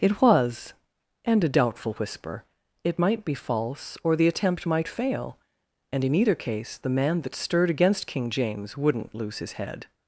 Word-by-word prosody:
It 200 +1 +3
was 125 - +5 0.5
and 225 -4 +4
a 160 - +3
doubtful 120 -5 +1
whisper; - - -7 0.4
it 170 0 0
might 210 +5 +2
be 150 -5 -2
false 120 0 -4
or 165 -1 +4
the 165 +1 +5
attempt 180 0 0
might 160 0 +1
fail, 260 +3 -3 0.5
and 135 -1 -1
in 135 +4 +2
either 210 0 +5
case 115 -6 -6
the 130 - -5
man 145 +6 +1
that 130 - -8
stirred 175 0 +2
against 180 +5 +3
King 120 -4 -4
James 105 -2 -3
wouldn't 140 -7 0
lose 110 -1 -6
his - - -7
head. - - -8
150 Hz, 180 wpm, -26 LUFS, 120-180 Hz, 0.5 s, was